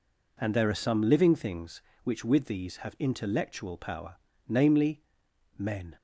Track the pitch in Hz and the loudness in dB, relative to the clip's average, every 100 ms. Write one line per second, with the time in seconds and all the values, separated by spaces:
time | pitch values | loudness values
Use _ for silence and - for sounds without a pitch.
0 | _ _ _ _ 110 110 110 104 - 113 | _ _ _ _ 0 2 2 0 0 0
1 | 107 147 175 160 110 85 85 - _ _ | 4 6 6 4 -2 -8 -10 -16 _ _
2 | - 113 113 147 135 98 90 - 110 - | -6 -4 2 2 2 -6 -6 -10 -12 -4
3 | 139 120 104 120 - - 98 87 - 82 | -4 -2 -2 -2 -4 -10 -10 -10 -10 -10
4 | 82 - _ _ - 113 147 151 147 156 | -12 -18 _ _ -2 2 4 4 2 -4
5 | _ _ _ _ _ - 101 101 87 - | _ _ _ _ _ -6 -6 -6 -10 -16